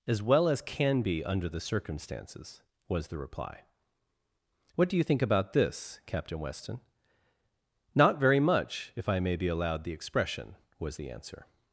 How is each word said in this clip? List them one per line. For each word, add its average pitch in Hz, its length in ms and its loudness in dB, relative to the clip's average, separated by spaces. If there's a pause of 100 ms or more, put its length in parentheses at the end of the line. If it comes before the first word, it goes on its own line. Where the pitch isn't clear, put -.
"As 107 160 0
well 143 240 4
as 147 140 2
can 139 420 2
be 85 200 0
under 92 240 0
the 82 120 -4
circumstances," - 1040 -6 (240)
was 85 220 -2
the 80 100 -8
reply. 64 420 -10 (1120)
"What 180 160 2
do 190 80 0
you 165 60 2
think 139 180 2
about 101 320 2
this, - 540 0
Captain 80 320 -6
Weston?" 78 420 -8 (1120)
"Not 151 260 6
very 139 200 6
much, 143 560 0
if - 120 -6
I 95 120 2
may 90 160 2
be 87 120 -2
allowed 82 360 -2
the 82 100 -6
expression," 95 640 -4 (240)
was 76 180 -6
the 69 160 -8
answer. - 360 -14 (260)